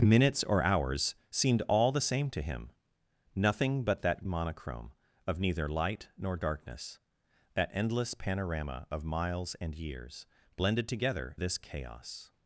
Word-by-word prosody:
Minutes 115 +6 +8
or - - +4
hours 70 0 +3 0.2
seemed 120 -5 +4
all 115 +5 +6
the 145 +1 +1
same 135 +2 +2
to 75 - -4
him. 65 -6 -7 0.6
Nothing 115 +7 +3
but 105 -3 +1
that 85 +2 0
monochrome, 80 -9 -5 0.3
of 85 - -2
neither 90 -5 +1
light 80 +7 -2
nor 95 0 -3
darkness, 75 -6 -5 0.5
that - - +1
endless 115 +4 0
panorama 80 -9 -4
of 75 0 -5
miles 85 +3 -2
and 80 -3 -6
years, 70 -7 -10 0.3
blended 110 +5 +2
together 125 - -2
this 90 +1 -1
chaos! 60 -7 -11
90 Hz, 140 wpm, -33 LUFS, 75-110 Hz, 0.6 s, Minutes